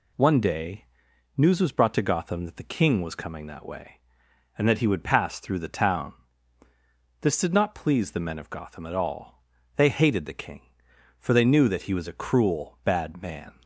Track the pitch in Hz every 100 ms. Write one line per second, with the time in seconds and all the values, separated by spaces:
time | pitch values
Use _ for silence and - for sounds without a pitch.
0 | _ - 139 147 101 80 80 98 _ _
1 | _ _ _ - 156 175 160 - 113 -
2 | 95 85 - 87 85 - - - 160 110
3 | 85 - - 80 76 73 - 71 - _
4 | _ _ _ _ _ - 107 107 113 95
5 | - 127 92 - - 92 80 - 104 87
6 | 73 - _ _ _ _ _ _ _ _
7 | _ _ 151 - 180 190 208 - 160 135
8 | 95 90 85 78 73 - 78 - 82 92
9 | 82 - - _ _ _ _ - 143 -
10 | 156 107 73 - - 71 _ _ _ _
11 | _ _ - 120 120 151 127 90 - 95
12 | 85 - - 127 107 80 71 _ - 90
13 | 78 85 92 78 - _